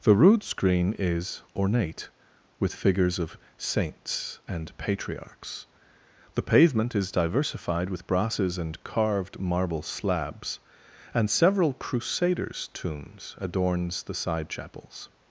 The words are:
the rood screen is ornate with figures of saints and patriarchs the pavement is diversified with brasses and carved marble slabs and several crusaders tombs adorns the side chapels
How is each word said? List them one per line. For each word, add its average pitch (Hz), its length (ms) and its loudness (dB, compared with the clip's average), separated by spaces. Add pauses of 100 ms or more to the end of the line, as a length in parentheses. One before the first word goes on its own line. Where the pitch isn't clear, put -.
the 104 120 8
rood 190 260 8
screen 92 560 2
is 87 460 -2 (120)
ornate 98 540 0 (500)
with 98 140 2
figures 92 460 2
of 82 180 -4 (180)
saints - 920 -6
and 80 300 -6
patriarchs - 920 -6 (680)
the - 80 0
pavement 120 540 4
is 98 160 0
diversified 90 800 -2
with 90 160 -8
brasses 95 500 0
and 80 260 -6
carved 104 560 -2
marble 87 440 0
slabs - 760 -4 (540)
and 107 160 2
several 175 440 2
crusaders - 960 -2
tombs - 680 -8
adorns 90 680 0
the 95 100 -8
side 82 360 -4
chapels - 600 -12 (220)